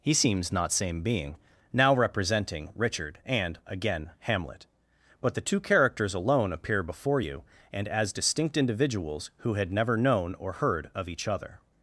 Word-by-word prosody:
He 150 - +2
seems 95 - +4
not 85 -2 0
same 85 -5 +1
being, 80 -9 -2 0.3
now 130 +2 +7
representing 100 - 0
Richard, 100 -7 -2
and, 95 -11 -1
again, 95 -5 -4
Hamlet; - - -3 0.5
but - - 0
the - - -3
two 200 0 0
characters 110 - +4
alone 110 +1 +2
appear 105 0 -1
before 140 - -1
you, 70 - -5 0.3
and 100 +1 -4
as 110 -1 0
distinct 155 +5 +1
individuals 110 - 0
who 115 -2 -2
had 100 -3 -2
never 115 +3 +2
known 110 -7 +2
or - - -7
heard - - -1
of 95 -2 -5
each 85 - -6
other. - - -5
105 Hz, 160 wpm, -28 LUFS, 90-125 Hz, 0.5 s, now